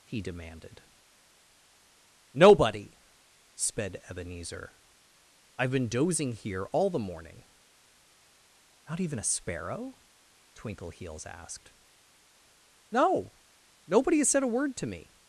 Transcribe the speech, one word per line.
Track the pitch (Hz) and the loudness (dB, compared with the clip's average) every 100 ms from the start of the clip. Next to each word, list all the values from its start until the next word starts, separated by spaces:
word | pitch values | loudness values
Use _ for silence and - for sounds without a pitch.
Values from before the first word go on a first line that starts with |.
he | - 110 | -8 -8
demanded. | 92 87 82 82 - - - - _ _ _ _ _ _ _ _ _ _ _ _ _ | -8 -12 -14 -18 -20 -20 -20 -20 _ _ _ _ _ _ _ _ _ _ _ _ _
"Nobody!" | 131 190 202 117 104 101 - - _ _ _ _ | 8 10 10 6 0 -14 -20 -20 _ _ _ _
sped | - - - 98 92 - | -4 -4 -4 -8 -10 -12
Ebenezer. | 90 87 87 85 - 90 - _ _ _ _ _ _ _ - | -12 -10 -12 -12 -12 -14 -20 _ _ _ _ _ _ _ -4
"I've | 127 | 0
been | 135 120 | 0 0
dozing | 120 170 165 139 | 2 2 2 -2
here | 107 110 92 98 | -4 -6 -6 -2
all | 147 196 | 0 0
the | 165 | -2
morning." | 98 82 82 110 - - _ _ _ _ _ _ _ _ _ _ _ _ - | -6 -10 -14 -20 -20 -20 _ _ _ _ _ _ _ _ _ _ _ _ -10
"Not | 165 | -6
even | 180 127 | -4 -2
a | |
sparrow?" | - - - 82 85 131 254 254 - _ _ _ _ - | -4 -4 -6 -8 -6 -8 -10 -14 -20 _ _ _ _ -12
Twinkleheels | 120 92 87 - 87 78 98 | -12 -10 -12 -12 -14 -14 -14
asked. | 87 82 - - - _ _ _ _ _ _ _ _ _ _ _ | -16 -16 -18 -18 -20 _ _ _ _ _ _ _ _ _ _ _
"No! | 233 339 285 92 - _ _ _ _ - | 2 4 2 -2 -18 _ _ _ _ 2
Nobody | 196 349 320 | 2 4 2
has | 277 | 4
said | 277 | 2
a | 262 | 2
word | 233 285 - | 0 -2 -4
to | 131 | -8
me." | 87 - - | -8 -14 -20